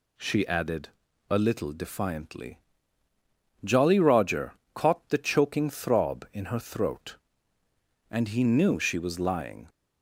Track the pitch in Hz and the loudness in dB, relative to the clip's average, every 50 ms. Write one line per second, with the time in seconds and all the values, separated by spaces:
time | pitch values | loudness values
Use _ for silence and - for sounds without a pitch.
0 | _ _ _ _ - - - 107 92 - 87 85 82 78 82 78 71 - _ _ | _ _ _ _ -8 -2 -2 -2 0 0 -2 -4 -2 -4 -6 -8 -8 -14 _ _
1 | _ _ _ _ _ _ 101 104 104 113 113 - 123 120 110 - 87 - - - | _ _ _ _ _ _ 0 2 2 0 0 -2 -6 -8 -8 -8 -10 -10 -6 -6
2 | 104 92 82 78 78 - - - 62 62 - _ _ _ _ _ _ _ _ _ | -4 -4 -4 -8 -10 -12 -14 -14 -14 -14 -16 _ _ _ _ _ _ _ _ _
3 | _ _ _ _ _ _ _ _ _ _ _ _ - 101 123 127 139 160 196 202 | _ _ _ _ _ _ _ _ _ _ _ _ -4 2 4 4 6 6 6 6
4 | 170 151 127 113 101 90 87 76 67 62 - _ _ _ _ - - 151 170 - | 6 6 6 6 4 2 -2 -6 -6 -8 -12 _ _ _ _ 0 2 2 2 2
5 | _ _ - 147 - - - 151 143 143 - 151 147 147 - - - 123 123 107 | _ _ -4 -2 -2 0 2 2 2 2 0 -4 -4 -4 -6 -8 -2 2 2 2
6 | 85 71 67 62 - - _ 104 95 - 123 113 - - - 113 104 76 62 - | 2 0 -4 -8 -12 -12 _ -10 -8 -6 -6 -8 -8 -10 -4 -2 -2 -2 -2 -6
7 | _ - - _ _ _ _ _ _ _ _ _ _ _ _ _ _ _ _ _ | _ -20 -20 _ _ _ _ _ _ _ _ _ _ _ _ _ _ _ _ _
8 | _ _ - 117 117 104 107 120 127 117 117 139 185 202 117 80 - - - 87 | _ _ -4 -4 -2 -2 0 0 2 4 4 4 4 2 2 0 -2 -2 -2 -2
9 | 82 90 85 87 90 90 92 85 71 57 52 52 58 80 _ _ _ _ _ _ | -4 -4 -4 -2 -2 -2 -2 -2 -6 -8 -12 -16 -18 -20 _ _ _ _ _ _